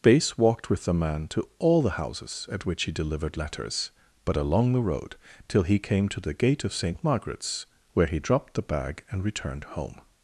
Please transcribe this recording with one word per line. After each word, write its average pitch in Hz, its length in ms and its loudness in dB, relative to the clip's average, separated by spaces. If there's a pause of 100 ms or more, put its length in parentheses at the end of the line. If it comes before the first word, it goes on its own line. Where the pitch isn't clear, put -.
Bass 123 360 6
walked 113 320 2
with - 160 0
the 90 80 2
man 80 340 0
to - 200 -4 (120)
all 165 220 4
the 117 100 2
houses - 600 -8
at 98 140 -6
which 90 180 -2
he - 80 -4
delivered 78 460 -4
letters, - 540 -6 (360)
but 80 100 0
along 82 380 2
the 127 80 2
road, 92 360 -2 (320)
till 101 160 2
he 98 160 4
came 98 300 0
to - 100 -6
the 80 140 -6
gate 131 320 0
of - 80 -4
Saint - 300 -4
Margaret's, - 600 -4 (280)
where 85 140 6
he 78 120 -2
dropped - 360 0
the - 80 -2
bag 69 480 -6
and 92 120 -4
returned 73 420 -6
home. - 360 -8 (220)